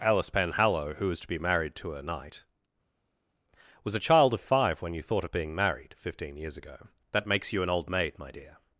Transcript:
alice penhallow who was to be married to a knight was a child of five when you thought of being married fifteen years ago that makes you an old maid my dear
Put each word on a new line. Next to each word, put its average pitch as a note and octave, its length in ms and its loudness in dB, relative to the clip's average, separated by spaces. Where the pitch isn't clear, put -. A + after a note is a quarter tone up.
alice G#2 300 2
penhallow F2+ 640 0
who G2 140 0
was E2+ 100 -2
to - 80 -14
be E2+ 120 -4
married E2 360 0
to E2 180 -8
a C#2 100 -10
knight D#2 400 -8
was G#2 120 -4
a A2 40 0
child D3 340 6
of G#2+ 60 -2
five B2 420 2
when E2+ 120 -6
you D#2+ 100 -6
thought G2 220 0
of E2+ 80 -8
being D#2+ 240 -4
married F2+ 420 -2
fifteen D2+ 400 -10
years D2+ 200 -8
ago C#2+ 320 -18
that G#2 140 0
makes G2+ 240 0
you F#2+ 120 0
an F2+ 60 0
old F2 200 0
maid F2+ 300 -2
my C#2 120 -14
dear - 280 -18